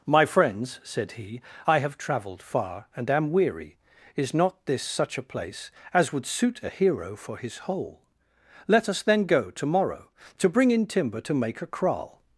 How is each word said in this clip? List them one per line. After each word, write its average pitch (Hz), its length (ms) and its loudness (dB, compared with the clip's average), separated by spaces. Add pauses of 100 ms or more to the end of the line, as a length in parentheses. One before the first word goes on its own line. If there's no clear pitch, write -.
'My 151 200 6
friends,' 123 580 0
said - 300 -6
he, 110 280 -12 (260)
'I 156 120 4
have 143 180 -4
travelled 104 440 -6
far 98 540 -4
and 123 160 -4
am 151 200 0
weary. 98 460 -2 (380)
Is 139 180 -2
not 175 320 0
this 131 180 -2
such - 340 -4
a 123 60 -8
place - 480 -12 (220)
as 170 200 4
would 139 120 -4
suit - 380 -2
a - 60 -6
hero 107 460 0
for 104 220 -12
his - 220 -10
hole? 156 440 -8 (640)
Let 220 200 4
us 196 160 -4
then 214 220 4
go, 127 260 2
to - 140 -8
morrow, 151 460 -2 (260)
to 190 120 4
bring 247 220 6
in 226 160 2
timber 113 340 -2
to - 120 -4
make 120 280 -2
a 170 60 -8
kraal. - 560 -4 (160)